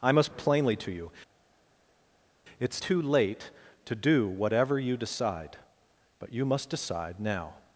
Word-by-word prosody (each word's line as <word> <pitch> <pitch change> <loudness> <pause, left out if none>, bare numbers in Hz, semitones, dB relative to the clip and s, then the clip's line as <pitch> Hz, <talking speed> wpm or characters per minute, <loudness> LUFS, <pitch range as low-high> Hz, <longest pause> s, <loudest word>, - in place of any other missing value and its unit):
"I 130 - +5
must 150 +1 +5
it - - -17
plainly 145 -6 +3
to 100 - -7
you. 85 -1 -10 1.5
It's 125 - -3
too 180 -2 +2
late 140 -9 +1 0.3
to 120 - -4
do 135 -1 +4
whatever 110 +8 +2
you 125 -1 -1
decide, 115 -2 -4 0.6
but - - -14
you 130 +3 -1
must 135 0 0
decide 85 - -5
now. 100 -7 -4
125 Hz, 145 wpm, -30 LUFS, 105-140 Hz, 1.5 s, I